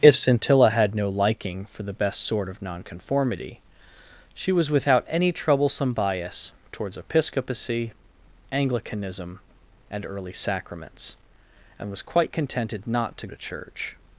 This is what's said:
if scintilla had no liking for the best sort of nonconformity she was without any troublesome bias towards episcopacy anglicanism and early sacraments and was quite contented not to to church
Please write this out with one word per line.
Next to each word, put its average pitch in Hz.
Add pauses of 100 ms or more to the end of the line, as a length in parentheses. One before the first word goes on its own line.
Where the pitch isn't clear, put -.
if 147
scintilla 127
had 107
no 104
liking 98
for -
the 101
best 98
sort 104
of 92
nonconformity 92 (760)
she -
was 165
without 135
any 175
troublesome 143
bias 98 (180)
towards 98
episcopacy 117 (580)
anglicanism 104 (520)
and 101
early 95
sacraments - (600)
and 101
was 101
quite -
contented 117
not 117
to 104
to -
church - (240)